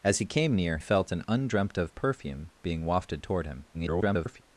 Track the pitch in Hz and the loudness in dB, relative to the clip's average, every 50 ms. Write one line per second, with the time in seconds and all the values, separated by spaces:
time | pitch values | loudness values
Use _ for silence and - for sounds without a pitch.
0 | - 101 101 - 110 - - 151 160 156 123 95 90 85 80 78 - - 104 95 | 4 2 2 2 0 0 2 2 2 4 4 4 4 2 0 -2 0 2 2 2
1 | 92 - - 85 - - 110 123 135 123 113 101 98 98 - 95 87 80 _ - | 4 2 -4 -6 -2 0 0 0 0 0 0 0 0 0 0 -2 -2 -2 _ -2
2 | - 135 131 - - 71 69 69 80 82 _ _ - 87 82 80 80 82 87 92 | -2 -2 -2 -2 -6 -10 -8 -8 -12 -14 _ _ -4 -4 -2 -2 0 0 0 0
3 | - - 82 73 - - 98 90 78 76 67 65 - _ - 82 82 - 85 87 | 0 -2 -8 -8 -4 -2 -2 -2 -2 -4 -8 -10 -14 _ -8 -6 -2 0 0 2
4 | - 202 202 85 80 - - - _ _ _ | 2 2 2 0 -2 -4 -10 -12 _ _ _